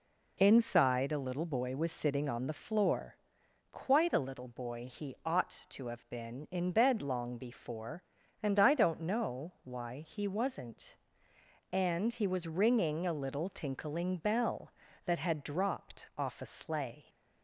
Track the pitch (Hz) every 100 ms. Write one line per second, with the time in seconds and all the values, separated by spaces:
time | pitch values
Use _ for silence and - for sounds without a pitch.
0 | _ _ _ - 202 226 - 175 135 127
1 | 139 151 127 127 170 131 127 135 165 -
2 | 147 139 147 120 131 151 - 214 196 123
3 | 123 - _ _ _ _ _ - - 277
4 | 339 190 131 131 127 120 123 120 123 -
5 | 143 - 160 175 - - - - 123 117
6 | _ 120 117 123 156 180 180 180 262 233
7 | 139 123 123 120 123 - - 113 113 170
8 | _ _ _ _ 208 202 214 285 175 -
9 | 160 220 175 123 170 _ - 123 120 131
10 | 160 - 202 202 262 202 120 110 - -
11 | _ _ _ _ _ _ _ 190 185 170
12 | 220 - 202 185 165 160 220 247 160 156
13 | 180 156 135 139 185 - 143 135 151 160
14 | 180 185 208 226 220 107 - _ - -
15 | - 165 165 156 147 147 196 123 _ -
16 | - - 135 - 123 - - 156 131 123
17 | - _ _ _